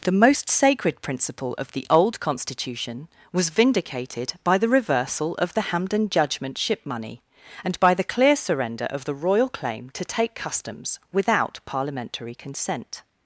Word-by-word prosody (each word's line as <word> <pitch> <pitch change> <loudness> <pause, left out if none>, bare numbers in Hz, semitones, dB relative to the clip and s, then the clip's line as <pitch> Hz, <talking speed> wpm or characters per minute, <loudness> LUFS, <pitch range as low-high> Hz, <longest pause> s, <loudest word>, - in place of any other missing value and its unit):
The 180 - +1
most 235 +9 +6
sacred 275 - +3
principle 130 -1 -3
of 135 - -7
the 135 - -6
old 175 +8 +5
constitution 125 -1 -5 0.2
was 180 -2 +1
vindicated 150 - +1
by 180 +2 +5
the 225 +3 +2
reversal 155 - +1
of 175 - -2
the 220 -2 -1
Hampden 195 +5 0
judgment 135 -5 0
ship 220 - -1
money, 120 -3 -8 0.4
and 185 -1 -3
by 180 -1 +7
the 190 +1 -1
clear 260 +9 +5
surrender 130 - -2
of 140 -1 -6
the 145 - -3
royal 190 - +2
claim 125 - -7
to 180 - -6
take 230 +4 -1
customs - - -5
without 200 +3 +2
Parliamentary 130 -4 -6
consent. 140 +3 -7
165 Hz, 155 wpm, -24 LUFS, 130-210 Hz, 0.4 s, by